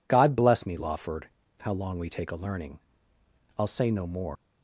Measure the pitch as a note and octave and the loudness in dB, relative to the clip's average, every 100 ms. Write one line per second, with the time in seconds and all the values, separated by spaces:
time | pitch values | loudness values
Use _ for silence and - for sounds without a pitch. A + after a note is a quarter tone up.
0 | _ B2+ D3 B2 A#2+ A#2+ G2 E2 D#2+ D2+ | _ 6 6 6 6 6 2 -6 -6 -6
1 | - D#2 - _ _ _ G#2+ F#2+ F#2+ F2 | -6 -8 -10 _ _ _ -6 -4 -4 -6
2 | E2+ - F2 E2 F#2+ F#2+ D2 C#2+ _ _ | -6 -6 -8 -8 -6 -8 -10 -14 _ _
3 | _ _ _ _ _ - G#2 - A#2+ G#2 | _ _ _ _ _ -4 -2 0 0 0
4 | F2 F2+ F2+ C#2+ _ _ | -2 -6 -6 -8 _ _